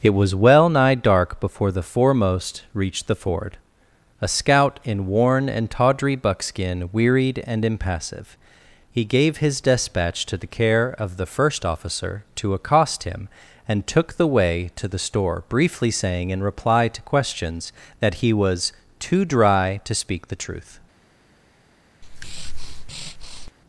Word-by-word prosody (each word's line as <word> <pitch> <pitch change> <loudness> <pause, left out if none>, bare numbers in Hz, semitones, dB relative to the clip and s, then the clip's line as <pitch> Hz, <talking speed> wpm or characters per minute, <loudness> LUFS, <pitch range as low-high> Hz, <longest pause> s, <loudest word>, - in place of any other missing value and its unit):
It 105 -3 +4
was 100 -1 +2
well 130 - +8
nigh 135 -5 +5
dark 100 -7 +2
before 100 - -2
the 95 -1 -4
foremost 95 -3 +1
reached 95 -2 -4
the - - 0
ford - - -6 0.6
a - - -3
scout 140 -1 +3
in 100 -4 -4
worn 125 +6 +2
and 115 -4 -3
tawdry 135 +2 +2
buckskin, 90 -5 -4
wearied 130 +3 +2
and 115 -2 -2
impassive. 95 -7 -5 0.5
He 120 - -2
gave 140 +8 +2
his 145 -2 -1
despatch 125 -11 0
to - - -5
the - - -12
care 115 +2 +1
of 95 -4 -7
the 95 - -4
first 150 +9 -1
officer 85 +4 -5
to 100 -2 -3
accost 150 - +2
him 100 +3 -10 0.4
and 100 -3 -2
took 160 +1 0
the 175 - +3
way 90 - +1
to - - -6
the - - -7
store, - - -2
briefly 125 -2 +1
saying 90 -4 -2
in 95 +1 -4
reply 115 +3 +2
to 110 - -12
questions, 90 - -3 0.3
that - - +1
he 120 - +1
was 95 -4 +1 0.3
"too 185 +3 0
dry 100 - +3
to 110 - -4
speak 95 -4 -4
the - - -9
truth." - - -12
110 Hz, 145 wpm, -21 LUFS, 95-130 Hz, 0.6 s, well